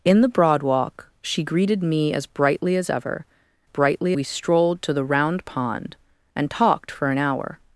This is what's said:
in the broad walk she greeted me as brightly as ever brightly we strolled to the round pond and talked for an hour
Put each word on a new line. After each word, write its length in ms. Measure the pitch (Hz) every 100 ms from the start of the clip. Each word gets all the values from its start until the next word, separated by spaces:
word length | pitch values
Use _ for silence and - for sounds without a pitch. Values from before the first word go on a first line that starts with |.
in 180 | 175 202
the 60 | 254
broad 360 | 240 165 147
walk 480 | 139 131 123 - - _
she 220 | - -
greeted 400 | 151 160 196 208
me 300 | 170 156 151
as 120 | 139
brightly 500 | - - 143 - 180
as 140 | 185 180
ever 360 | 123 - - - _ _ _
brightly 500 | _ - 139 - 180
we 100 | 180
strolled 600 | 139 - - 170 170 175
to 100 | -
the 120 | 143
round 400 | 135 143 151 180
pond 500 | - 139 123 107 - - _ _ _
and 160 | - 143
talked 400 | - 233 - -
for 180 | - 139
an 100 | 135
hour 420 | 143 131 - - _